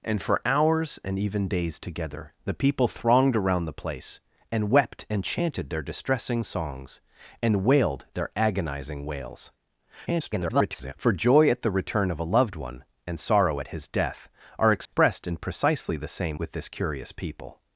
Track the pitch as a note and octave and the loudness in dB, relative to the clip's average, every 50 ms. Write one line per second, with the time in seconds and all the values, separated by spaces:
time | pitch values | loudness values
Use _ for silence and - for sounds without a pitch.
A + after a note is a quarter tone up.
0 | - G#2+ A2 G2+ - - G#2 - _ A#2+ C3 C#3+ D#3 D#3+ D#3+ D#3+ E3 D3+ - - | -2 -2 -2 -2 2 2 0 2 _ 0 2 4 4 4 2 0 -2 -4 -6 -6
1 | - F#2+ F#2+ G2 G#2 G2+ G2 G2+ G2 F2+ G2 F2+ F2 E2 D#2 - - F2+ D#2+ - | -4 -4 -2 0 -2 0 0 -2 0 0 0 0 0 -2 -4 -6 -10 -8 -6 -6
2 | D#2+ D2+ D#2 D2 C#2+ - _ _ _ G2+ F2 - - C#3 C#3 - B2+ A2 - - | -6 -6 -6 -10 -12 -14 _ _ _ -6 -4 2 0 0 2 2 0 0 0 -2
3 | - A#2 A#2+ B2+ C3+ C3+ A#2 A2 F#2+ F#2+ F#2 F2 E2+ D#2+ D2+ - - E2+ D2 C2 | 2 4 6 6 6 4 2 2 2 2 2 2 0 -4 -6 -6 -6 -6 -6 -4
4 | - - - - _ _ _ _ _ _ A#2 A2 G#2+ G2+ A2+ C#3+ C3 - - - | -6 -8 -10 -10 _ _ _ _ _ _ -2 -2 0 4 4 4 4 2 -8 -18
5 | - _ G#2+ G2+ F#2 - - - F3 E3+ - - D#2 C#2 E2 D#2+ C#2+ E2 E2 - | -6 _ -2 -2 -2 -2 -2 -2 -2 -2 -2 -4 -4 -4 -4 -4 -4 -4 -8 -6
6 | - - C3+ B2 - - A#2+ A#2 A2+ - - F#2+ E2 D2 C2+ C2+ C2+ - - - | -2 -2 -2 -2 0 -2 -2 -2 -2 -2 -2 -4 -4 -4 -6 -8 -12 -12 -16 -18
7 | _ _ _ _ - - - _ - A#2 G#2+ G2 F#2 A2+ C#3 C#3+ A2 E2 C#2 C#2 | _ _ _ _ -20 -20 -8 _ 2 2 2 4 4 4 4 4 4 2 0 -4
8 | - _ _ F2+ E2 - _ G2 A2 A2 F#2+ F#2 E2+ D2+ C#2 C#2+ C2+ C#2+ D2+ C#2+ | -10 _ _ -4 -4 -4 _ 0 0 2 2 0 -2 -2 -4 -6 -6 -6 -6 -6
9 | C#2+ D2 D2 C#2 C2 A#1+ B1 - - - _ _ _ _ _ _ _ _ - - | -6 -6 -6 -6 -8 -10 -10 -12 -14 -16 _ _ _ _ _ _ _ _ -20 -12
10 | - - E3+ E3+ - - - G2 E2+ E2+ A2+ B2+ G#2 - - - - C2+ - - | -6 -2 -2 -2 -2 -2 -2 -2 -2 2 2 2 0 0 -2 -8 -8 -10 -12 0
11 | - A#2+ G2+ E2+ - A#2+ C3 D3+ D#3+ C#3+ A#2+ - - A2 F2+ F#2+ F2+ - - G#2+ | 2 2 2 4 4 6 6 8 6 6 4 2 0 0 0 0 -2 0 0 2
12 | G2 F#2 E2+ D2 E2 E2 G2 A#2+ C3 G#2+ - D#2+ C#2 B1 A#1+ B1+ - _ _ _ | 2 2 0 -2 -2 2 4 2 2 2 -2 -8 -8 -8 -10 -12 -18 _ _ _
13 | _ - E2+ D#2+ - - A2 G#2 F#2+ E2 D2+ C#2+ C#2+ - - D#2+ - - - G#2 | _ -8 -6 -6 0 2 4 4 4 4 2 -2 -4 -6 -8 -8 -8 -2 0 0
14 | E2+ C2+ - - - - _ _ - - - - - A2 G#2+ - - - _ - | 0 0 -4 -10 -20 -20 _ _ -20 -20 -2 4 4 4 4 4 -2 -4 _ 4
15 | E3 B2 G2 - - F2+ E2+ - - G2 F2+ - - D3+ E3 - - - E2+ C#2+ | 4 4 4 0 -4 -4 -4 -4 -4 -6 -2 0 2 2 2 0 -2 -4 -4 -4
16 | D2 D2 - - F#2 D#2+ D2+ D2 E2+ - - E2 - - - - G2 D#2+ D2 C2+ | -4 -6 -4 -2 -2 -2 -2 -4 -6 -6 -6 -8 -8 -8 -6 -4 -4 -4 -2 -6
17 | C2 - - - F#2+ D#2+ - - C2 A1+ - _ _ _ _ | -8 -10 -8 -6 -8 -8 -8 -8 -14 -14 -14 _ _ _ _